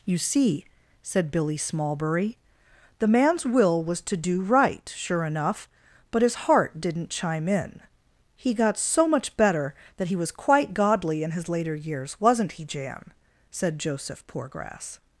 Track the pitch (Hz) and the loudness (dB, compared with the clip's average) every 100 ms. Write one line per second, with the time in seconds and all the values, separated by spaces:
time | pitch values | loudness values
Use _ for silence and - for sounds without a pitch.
0 | - 180 - 285 254 143 - _ _ _ | -2 -2 0 2 2 0 -6 _ _ _
1 | - 196 160 165 151 151 - 160 147 147 | -4 -2 0 -2 -2 -4 -4 -4 -4 -2
2 | 156 170 208 - _ _ _ _ _ _ | -2 -2 -2 -6 _ _ _ _ _ _
3 | 214 240 285 339 254 254 190 165 165 175 | 2 4 4 2 2 4 4 4 -2 -6
4 | - 185 170 180 190 262 247 - - - | -4 -4 -2 -2 2 4 4 0 -12 -12
5 | - 175 160 156 151 214 - _ _ _ | -4 -2 -2 -2 -2 -4 -12 _ _ _
6 | _ 233 240 - - 285 160 160 175 165 | _ 2 2 2 4 4 4 -4 -4 -4
7 | 165 - 175 160 160 196 - - - _ | -6 -6 -4 -2 0 -2 -2 -14 -20 _
8 | _ _ _ _ 254 226 220 208 - - | _ _ _ _ -2 2 0 2 0 2
9 | 320 302 - - 208 165 143 - - - | 4 2 0 2 2 2 -4 -10 -20 -6
10 | 180 185 165 - - 277 277 190 208 214 | -2 -2 -2 -4 2 4 2 2 2 2
11 | 170 156 156 170 165 170 165 151 156 143 | 0 -2 -4 -6 -4 -4 -4 -6 -6 -8
12 | 135 - 214 240 185 - 151 147 135 120 | -10 2 2 4 -2 -4 -12 -10 -8 -12
13 | - _ _ _ _ - 180 151 165 139 | -16 _ _ _ _ -4 -2 -2 -4 -4
14 | - - - 147 127 - 52 - - - | -8 -14 -12 -10 -10 -10 -12 -12 -16 -16
15 | _ _ | _ _